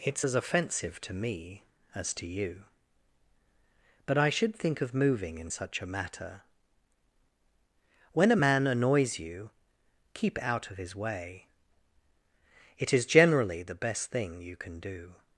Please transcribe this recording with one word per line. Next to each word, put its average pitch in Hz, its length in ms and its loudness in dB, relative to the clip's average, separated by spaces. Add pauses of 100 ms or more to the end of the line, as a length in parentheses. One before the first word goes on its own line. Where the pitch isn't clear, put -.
"It's - 220 -2
as 127 140 0
offensive - 640 -2
to - 100 -12
me 92 520 -6 (280)
as - 220 -6
to - 120 -8
you, 92 380 -6 (1400)
but 139 100 2
I 147 140 6
should 220 240 0
think 160 260 -2
of 123 140 -2
moving 110 440 2
in 80 120 -10
such - 320 -8
a 95 60 -8
matter. 92 560 -8 (1700)
When 196 180 6
a 233 60 6
man 139 320 4
annoys 127 540 4
you, 87 320 -10 (600)
keep - 300 -2
out 120 300 -4
of 92 60 -12
his 87 180 -10
way. 95 520 -8 (1300)
It - 160 -2
is 123 140 4
generally 135 560 6
the 90 140 -10
best - 340 -4
thing 90 320 -6
you 87 140 -12
can 85 240 -12
do." 90 340 -12 (240)